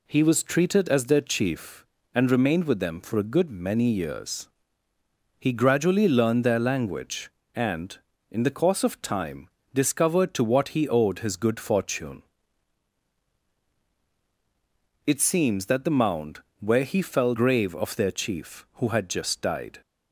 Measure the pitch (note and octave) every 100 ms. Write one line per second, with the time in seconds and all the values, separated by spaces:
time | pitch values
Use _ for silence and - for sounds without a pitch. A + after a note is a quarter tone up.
0 | _ D3+ D#3 D#3 - E3+ F3 G3+ F3+ C#3+
1 | B2 D3 - - G2 D#2 - - _ _
2 | _ A#2+ B2+ B2+ C3+ E3+ D#3 G#2 F2+ E2
3 | - A2 G#2 D3 F3 G2 F2+ A2 A#2+ G#2
4 | D#2+ A1 G#1 - - _ _ _ _ _
5 | _ _ _ _ C3 A#2 B2+ C#3 E3+ F#3+
6 | G#3 A#2+ A2+ A#2+ A#2+ A#2 A#2+ C3+ A2 C#2+
7 | C2 - - _ _ - A#2 E2 E2+ -
8 | _ _ _ G#2 B2+ - F3 G3 B3 -
9 | - G2+ D#2 C#2 C#2+ _ _ C3 C3 -
10 | E3 F3 F#3 - A2+ B2+ C#3 D#3+ D3+ A#2+
11 | G#2+ F2+ A2 F2+ A2+ A2 - G#2 - -
12 | D2 C2+ _ _ _ _ _ _ _ _
13 | _ _ _ _ _ _ _ _ _ _
14 | _ _ _ _ _ _ _ _ _ _
15 | - C#3+ - F#3 C#3 G2 F#2+ C3 E3 C#3
16 | A2 E2 D2+ - _ _ G#2 A#2+ C#3+ F#3+
17 | F3 D3 B2 A2+ B2 B2+ G2 D#2+ G2+ -
18 | G2 - - F2 - - _ - A#2 A2
19 | F#2 F#2 - - G2 D2+ A#1+ - _ _
20 | _